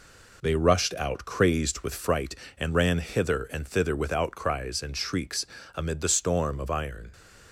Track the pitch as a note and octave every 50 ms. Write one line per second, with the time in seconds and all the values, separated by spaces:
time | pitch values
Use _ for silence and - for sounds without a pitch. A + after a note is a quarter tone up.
0 | - - - - - - - - - D#2+ D#2+ D#2 D#2+ E2+ F#2 F#2+ - - - -
1 | D2+ C#2 C2 - - - - - G2 F2+ E2 E2 D#2 C#2+ - - - - - -
2 | - - E2+ D2+ C2+ C2+ - - - - - - D#2 D#2+ D#2+ E2+ F2 F2+ F2 E2+
3 | E2 - - A2+ F2+ D2 D#2 C2+ - - - D#2 C#2+ - - F#2+ E2+ D#2+ D2+ C#2+
4 | D2+ D2 D#2 D2+ E2+ - - - - - D2 C2+ B1+ B1+ B1 - D2 C#2+ C2+ -
5 | - - - F2+ C#2+ - - - - - - - - - - - D#2+ E2 D#2+ D2+
6 | D2+ F2 - - - F2+ F2 F2 D#2+ D2 C#2+ C#2 C2+ C#2 D#2 D#2 D2+ C#2+ A1+ A1
7 | A1+ A#1+ - - - - - - - -